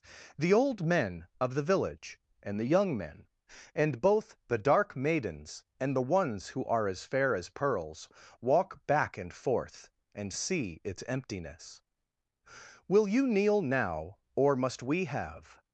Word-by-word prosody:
The 170 +6 +1
old 235 - +4
men 115 - 0
of 130 0 0
the 150 - 0
village 190 +6 -1 0.2
and 100 +1 -6
the 115 - -1
young 180 - +3
men, 80 -8 -11 0.5
and 150 -6 +1
both 210 +2 +3
the 120 - +1
dark 145 - +3
maidens 130 - -3 0.2
and 135 +1 -1
the 130 - +3
ones 130 - 0
who 130 - -3
are 115 -3 +1
as 95 -1 -5
fair 135 0 +2
as 90 0 -7
pearls 80 - -3 0.3
walk - - +2
back - - +2
and - - -10
forth - - -4 0.2
and 100 -2 -8
see 95 - -3
its - - -8
emptiness. 115 -10 -8 1.1
Will 205 +2 +5
you 265 +5 +3
kneel 210 -1 +4
now, 100 - -2
or 140 +2 +4
must 130 -2 -2
we 150 +9 0
have - - -8
135 Hz, 155 wpm, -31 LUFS, -, 1.1 s, Will